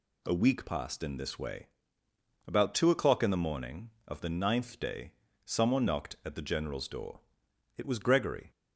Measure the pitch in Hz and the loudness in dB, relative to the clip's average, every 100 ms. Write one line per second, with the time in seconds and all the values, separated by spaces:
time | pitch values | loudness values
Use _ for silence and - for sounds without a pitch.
0 | _ _ - 87 120 131 - 80 64 - | _ _ -2 4 4 4 -4 -6 -6 -6
1 | 78 67 67 - 64 50 - _ _ _ | -6 -4 -8 -6 -8 -8 -14 _ _ _
2 | _ _ _ _ - 87 98 - 165 170 | _ _ _ _ -2 2 2 4 4 6
3 | 143 123 107 92 82 71 62 76 117 _ | 4 6 4 2 0 -2 -6 -10 -14 _
4 | - 76 85 85 98 120 120 - 67 50 | -12 -6 -4 0 2 0 -2 -6 -6 -6
5 | 64 _ _ _ - - 117 135 113 73 | -12 _ _ _ -6 2 2 4 2 0
6 | - - 78 73 76 80 76 69 - 64 | -4 -10 -8 -8 -2 -2 -2 -4 -6 -8
7 | 50 - _ _ _ _ _ - 139 117 | -8 -12 _ _ _ _ _ -10 -6 -2
8 | 120 135 95 60 - _ _ | 4 4 4 -6 -12 _ _